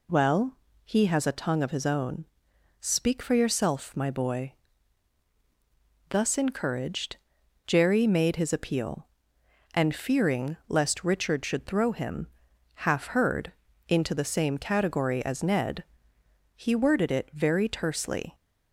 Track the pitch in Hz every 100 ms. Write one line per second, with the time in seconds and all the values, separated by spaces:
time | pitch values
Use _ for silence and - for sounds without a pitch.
0 | - 165 139 165 254 - _ _ - 214
1 | 202 165 143 135 - 160 135 147 147 147
2 | 127 147 160 _ _ _ _ _ - -
3 | 240 254 - 247 233 - 190 135 - -
4 | 135 135 127 123 131 _ _ _ _ _
5 | _ _ _ _ _ _ _ _ _ _
6 | _ 196 226 - 269 - 147 123 135 190
7 | - - _ _ _ _ - 170 170 214
8 | 233 175 165 170 165 156 - 135 110 -
9 | - _ _ _ _ _ _ 170 156 147
10 | - 269 185 127 135 165 _ 160 147 -
11 | 170 175 - 147 - 139 - 196 233 -
12 | 123 85 - _ _ _ _ - - 143
13 | - 247 208 - - _ _ _ - 170
14 | 160 151 147 - 151 143 - 202 196 147
15 | 131 127 135 131 165 196 110 - - _
16 | _ _ _ _ _ _ - 233 269 302
17 | 165 135 - 151 151 170 220 - 165 -
18 | - - - _ _ _ _